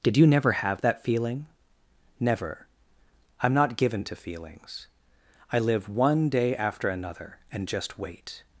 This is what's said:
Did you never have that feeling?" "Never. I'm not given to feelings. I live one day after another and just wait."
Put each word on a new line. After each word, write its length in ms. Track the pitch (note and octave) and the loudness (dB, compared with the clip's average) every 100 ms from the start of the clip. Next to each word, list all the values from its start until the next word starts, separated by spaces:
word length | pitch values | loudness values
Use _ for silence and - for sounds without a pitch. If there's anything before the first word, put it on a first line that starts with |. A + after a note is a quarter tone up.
Did 140 | A#2+ A#2 | 4 6
you 80 | |
never 280 | D#3+ C#3+ C3 | 6 6 2
have 280 | G#2 G2+ G2 | 0 -2 0
that 220 | B2 - | 0 0
feeling?" 440 | - A#2 A#2 C3 D3+ _ _ _ _ _ _ _ | -2 -2 -2 -6 -12 _ _ _ _ _ _ _
"Never. 480 | A#2+ A2+ E2 - - _ _ _ _ _ _ _ | -2 0 -4 -12 -18 _ _ _ _ _ _ _
I'm 120 | B2+ | 0
not 240 | C#3 C#3+ A#2 | 2 2 2
given 260 | B2 G#2+ | 0 0
to 100 | - | -8
feelings. 720 | F2 - E2+ D#2+ D#2+ - - - _ _ _ _ _ _ | -10 -12 -12 -14 -18 -18 -18 -20 _ _ _ _ _ _
I 80 | A#2+ | 0
live 300 | A2+ A2 F#2+ | 2 0 -2
one 400 | G2+ C3+ D3+ D#3 | 0 2 4 2
day 260 | C3 B2 | 2 0
after 340 | B2+ G#2+ - G#2 | 0 -4 -2 -4
another 500 | F#2 F2+ E2+ D#2+ - _ | -4 -8 -10 -16 -18 _
and 160 | G#2 F#2 | -8 -4
just 320 | G2+ - - | -6 -6 -10
wait." 440 | G2 F2+ - - _ _ | -12 -12 -18 -20 _ _